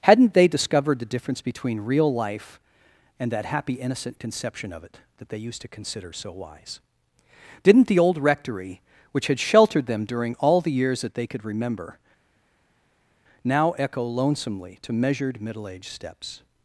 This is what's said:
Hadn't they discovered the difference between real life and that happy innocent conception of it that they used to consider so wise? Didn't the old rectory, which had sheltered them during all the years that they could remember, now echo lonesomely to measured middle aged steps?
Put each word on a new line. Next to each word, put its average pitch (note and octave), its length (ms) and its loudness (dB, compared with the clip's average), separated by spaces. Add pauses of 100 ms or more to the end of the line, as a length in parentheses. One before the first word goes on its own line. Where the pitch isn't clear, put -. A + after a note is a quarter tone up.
Hadn't A3 320 8
they F3+ 140 8
discovered D3 520 0
the A#2+ 60 -6
difference B2 360 -6
between A#2 400 -4
real C#3 300 2
life G#2+ 480 -6 (600)
and A#2+ 120 -4
that G#2+ 140 -4
happy D3 280 -4
innocent B2+ 440 -8
conception A2 560 -10
of D#2+ 100 -14
it - 160 -20 (200)
that A#2+ 100 -18
they A2 80 -10
used A2+ 240 -10
to - 60 -14
consider F#2+ 440 -12
so F2+ 220 -14
wise? E2 480 -16 (840)
Didn't A#3 220 10
the G3 120 2
old F3 180 4
rectory, A#2+ 640 -2 (320)
which C#3 140 -2
had C3+ 120 0
sheltered G#3 480 6
them G#2+ 200 -4
during A#2+ 300 -6
all E3+ 260 2
the D#3+ 100 -2
years C3 300 -2
that A#2+ 140 -8
they A#2+ 100 -4
could G#2+ 180 -10
remember, G#2+ 540 -6 (1400)
now D3 300 2
echo C3+ 320 -4
lonesomely A#2+ 800 -4
to A#2+ 100 -8
measured B2+ 500 -2
middle A2 240 -10
aged F#2 240 -14
steps? - 520 -16 (220)